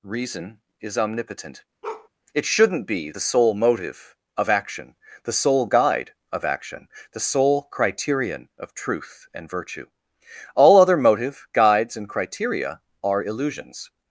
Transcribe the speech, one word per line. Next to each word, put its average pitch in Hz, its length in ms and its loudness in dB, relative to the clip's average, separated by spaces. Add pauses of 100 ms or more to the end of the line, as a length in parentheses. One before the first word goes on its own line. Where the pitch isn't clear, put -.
Reason 107 560 -8 (200)
is 107 180 -8
omnipotent: 110 640 -6 (720)
it 147 100 0
shouldn't 185 440 2
be 82 240 -4
the 76 100 -12
sole 117 340 2
motive 104 600 -2 (220)
of 104 120 -2
action, 101 460 -4 (300)
the 117 80 -6
sole 135 340 2
guide 117 460 0 (180)
of 87 140 -6
action; - 420 -6 (240)
the - 80 -12
sole 139 440 0
criterion 110 960 -4
of - 160 -14
truth - 600 -8
and 82 160 -12
virtue: 82 360 -10 (680)
all 156 220 8
other 185 200 8
motive, 120 560 2
guides, 110 440 2
and 104 120 -12
criteria 92 720 -6 (220)
are 98 220 0
illusions. 123 680 -8 (200)